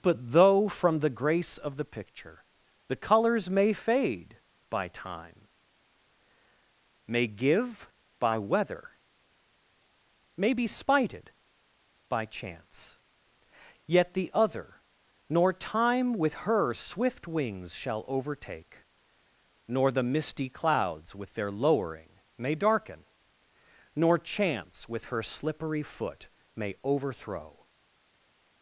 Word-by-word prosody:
But 155 - +1
though 195 +5 +8
from 175 -5 +2
the 155 0 +2
grace 150 +7 0
of 145 -2 -8
the 150 - -3
picture - - -15 0.4
the - - -2
colors 225 -2 +4
may 195 +3 +4
fade 225 - -1 0.3
by - - -3
time, - - -13 1.6
may 120 +2 +2
give 155 - 0 0.3
by 115 -2 +2
weather, 100 -2 -2 1.4
may 200 +7 +2
be 245 -2 0
spited 270 +1 +1 0.8
by - - -1
chance; - - -13 0.9
yet 180 +2 +4
the 185 -2 -2
other, 220 -4 0 0.5
nor 175 +4 +4
time 240 +6 +1
with 155 -7 -1
her 220 0 +3
swift 240 -2 -3
wings 110 - -4
shall 110 0 -5
overtake, 135 - -7 0.8
nor 130 +3 +3
the 130 0 +1
misty 135 0 -2
clouds 125 - 0
with 100 0 -13
their 100 - -3
lowering 100 - +1 0.3
may 135 +6 -1
darken, 215 +6 +1 0.9
nor 165 +3 +5
chance 170 - -3
with 115 -1 -6
her 115 -3 -3
slippery 155 +4 -4
foot - - -9 0.3
may 105 -3 -5
overthrow. 140 -2 -4
155 Hz, 105 wpm, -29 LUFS, 125-195 Hz, 1.6 s, though